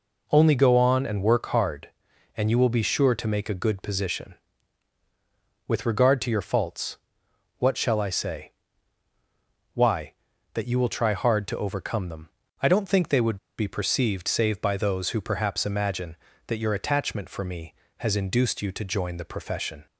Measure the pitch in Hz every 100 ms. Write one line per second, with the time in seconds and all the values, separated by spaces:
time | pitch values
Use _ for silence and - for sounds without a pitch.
0 | _ _ _ 151 160 135 131 123 123 127
1 | 131 104 98 117 - 120 95 73 - _
2 | _ _ _ - 107 120 127 117 104 -
3 | 139 117 113 104 104 98 110 98 - 98
4 | 95 - 85 - _ _ _ _ _ _
5 | _ _ _ _ _ _ - 117 120 107
6 | 131 135 - 107 - 120 85 - - -
7 | _ _ _ _ _ _ 127 127 - 107
8 | 101 - 95 76 - _ _ _ _ _
9 | _ _ _ _ _ _ _ 117 120 87
10 | 78 _ _ _ _ - 113 123 120 -
11 | 113 101 123 107 98 117 98 95 - 110
12 | 90 80 80 _ _ _ 139 190 202 190
13 | 175 131 113 104 _ - 104 - 98 -
14 | 120 95 - - 110 104 104 101 104 95
15 | 92 110 - 98 104 - 107 101 101 95
16 | 85 82 _ _ - 113 110 101 - 143
17 | - 110 87 - 92 87 80 _ _ _
18 | 113 98 95 117 127 - 101 - 101 104
19 | 90 85 85 - - 92 - 73 -